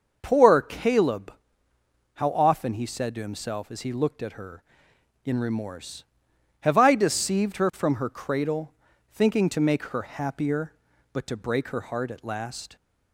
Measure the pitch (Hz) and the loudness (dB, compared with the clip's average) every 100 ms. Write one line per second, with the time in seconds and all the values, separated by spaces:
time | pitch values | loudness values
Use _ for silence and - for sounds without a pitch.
0 | _ _ - 277 240 151 - - 233 247 | _ _ 0 8 8 8 2 -4 2 2
1 | 151 104 101 - _ _ _ _ _ _ | 2 0 -10 -20 _ _ _ _ _ _
2 | _ - 147 151 156 151 131 107 120 - | _ -4 -4 2 2 2 -4 -6 -6 -6
3 | 120 117 104 101 - 107 101 117 131 123 | -6 -6 -10 -8 -8 -8 -10 -10 -8 -2
4 | 147 - 113 - 95 87 _ _ _ _ | -2 -2 -12 -10 -16 -18 _ _ _ _
5 | _ _ - 123 117 110 104 90 - - | _ _ -4 -2 -2 -4 -6 -12 -16 -18
6 | _ _ _ _ _ _ 151 156 262 254 | _ _ _ _ _ _ 2 6 6 6
7 | 185 - - 190 208 - 190 - 160 131 | 2 0 0 0 0 0 -2 0 -2 0
8 | 127 - - 139 147 156 156 _ _ _ | -4 -6 -4 -2 -2 -4 -8 _ _ _
9 | _ - 214 214 185 - 151 147 - 123 | _ 0 2 4 2 2 2 2 -2 -8
10 | - - 143 - 147 147 156 _ _ _ | -8 -6 -6 -4 -4 -4 -6 _ _ _
11 | _ 135 - 113 113 123 - 127 - 120 | _ -10 -8 -8 -2 -2 -2 -8 -6 -6
12 | 123 110 113 107 117 - - - _ _ | -6 -8 -8 -8 -8 -12 -16 -20 _ _
13 | _ | _